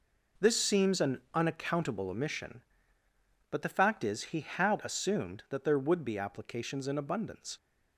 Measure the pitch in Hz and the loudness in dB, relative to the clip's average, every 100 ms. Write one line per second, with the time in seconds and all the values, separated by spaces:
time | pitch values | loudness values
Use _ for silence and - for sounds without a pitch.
0 | _ _ _ _ 202 233 - 202 190 185 | _ _ _ _ 2 4 2 4 4 4
1 | 147 127 _ 165 165 160 - 170 156 104 | 2 0 _ 2 2 0 -2 0 0 -4
2 | 95 98 151 - - 120 _ _ _ _ | -4 -2 -4 -6 -10 -14 _ _ _ _
3 | _ _ _ _ _ 147 170 - 196 214 | _ _ _ _ _ -4 -2 2 2 4
4 | 107 107 - 165 - - 190 190 120 - | -2 -2 -4 -6 -6 0 2 2 -2 -4
5 | - 202 92 95 - 135 156 147 135 175 | 0 0 -2 -8 -8 -4 2 2 4 2
6 | 120 101 101 - - 120 - 139 135 147 | 0 -4 -4 -8 -8 -6 -4 -4 -4 -4
7 | 139 190 185 80 - - _ _ _ | -2 -4 -4 -8 -14 -14 _ _ _